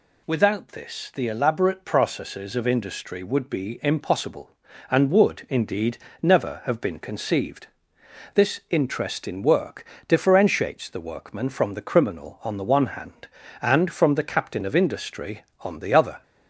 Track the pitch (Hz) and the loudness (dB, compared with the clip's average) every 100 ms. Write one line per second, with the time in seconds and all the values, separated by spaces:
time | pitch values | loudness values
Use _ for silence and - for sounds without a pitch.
0 | _ _ - 160 202 208 - - 71 - | _ _ -6 2 2 0 -10 -16 -14 -14
1 | - - 117 110 143 160 185 185 - 143 | -10 -4 -4 2 2 4 0 0 0 2
2 | 117 - 95 98 101 120 117 123 98 - | 2 -2 -10 -10 -4 -2 0 0 -2 -10
3 | - 92 92 139 - 98 98 120 147 156 | -10 -10 -2 -4 -2 -4 -4 -4 -2 -2
4 | - 156 98 76 - _ _ - - 131 | 0 -2 -2 -12 -18 _ _ -20 0 2
5 | 139 185 135 - - 131 107 98 113 120 | 4 4 4 2 -4 -2 -2 -2 -2 -4
6 | - - 165 180 85 73 - 113 98 78 | -18 -4 4 4 2 -6 -6 -4 -4 -6
7 | - 104 - 160 82 - - _ _ _ | -10 -10 -2 -2 -2 -10 -20 _ _ _
8 | _ - - - 196 - _ 165 127 - | _ -20 -2 2 2 0 _ 0 0 -2
9 | 98 - - 92 123 139 92 - - - | -6 -6 -8 -2 2 2 0 -14 -20 -20
10 | - 160 - 185 202 - 82 - - 90 | 0 2 6 6 6 2 -2 -4 -12 -10
11 | 82 76 - 101 127 - 101 101 - 175 | -10 -10 -10 -6 -6 0 -2 -2 2 2
12 | 120 82 71 - 113 101 95 139 127 - | 2 -4 -14 -10 -8 -6 2 2 2 -4
13 | - _ - _ - - 120 143 175 - | -14 _ -20 _ -20 -6 2 2 2 2
14 | 156 143 147 - - 104 95 143 180 101 | 2 2 -2 -6 -4 -6 -2 0 0 -4
15 | - - 98 107 _ _ 92 80 95 139 | -10 -10 -10 -12 _ _ -12 -8 2 2
16 | 110 78 _ _ | 2 -10 _ _